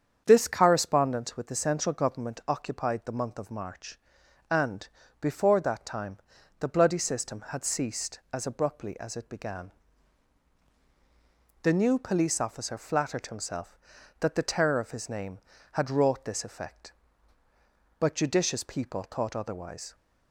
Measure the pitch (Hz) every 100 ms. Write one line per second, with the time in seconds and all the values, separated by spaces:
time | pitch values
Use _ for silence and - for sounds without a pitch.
0 | _ _ - 226 - - 180 170 - 147
1 | 135 123 123 - 120 127 151 151 - 151
2 | 135 - 117 113 - 143 - - 127 117
3 | - 117 120 113 104 113 92 - - -
4 | _ _ _ _ _ 160 131 101 - _
5 | - _ 151 - 202 202 139 110 - 117
6 | 104 98 _ - _ _ 143 165 170 170
7 | - 127 - 107 - 139 - - 123 -
8 | - - _ 131 135 - 147 - 110 -
9 | 113 117 - 110 110 92 92 _ _ _
10 | _ _ _ _ _ _ _ _ _ _
11 | _ _ _ _ _ _ 165 170 233 254
12 | - 180 165 - 113 - - 113 - 151
13 | 147 127 - 107 - 90 - _ _ -
14 | - _ 160 - - - 156 135 110 117
15 | - 110 95 95 _ - - - 131 139
16 | 139 127 - 101 104 - 87 _ - _
17 | _ _ _ _ _ _ _ _ _ _
18 | 156 - 151 185 170 127 - 135 120 98
19 | 92 - 110 113 107 90 87 78 - _
20 | _ _ _